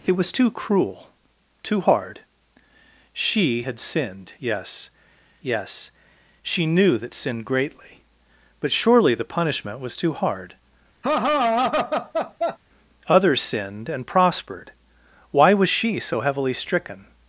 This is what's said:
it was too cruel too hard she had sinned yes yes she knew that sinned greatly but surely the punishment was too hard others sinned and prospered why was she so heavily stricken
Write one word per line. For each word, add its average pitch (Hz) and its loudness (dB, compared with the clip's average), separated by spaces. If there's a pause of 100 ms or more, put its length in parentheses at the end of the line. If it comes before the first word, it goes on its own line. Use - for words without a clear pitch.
it 185 2
was 180 -2
too 247 2
cruel 151 -2 (560)
too 208 0
hard 101 2 (920)
she 135 0
had 120 -6
sinned 98 -4
yes 107 -6 (500)
yes 113 -6 (500)
she - -2
knew 165 4
that 113 -8
sinned 117 -6
greatly - -6 (580)
but 147 -2
surely 220 4
the - -6
punishment 139 -4
was 127 -10
too 160 -2
hard 92 -6 (2500)
others 170 4
sinned 104 -6
and 131 -8
prospered - 0 (580)
why 151 8
was 196 4
she 214 -2
so - -2
heavily 135 -2
stricken 104 -6 (240)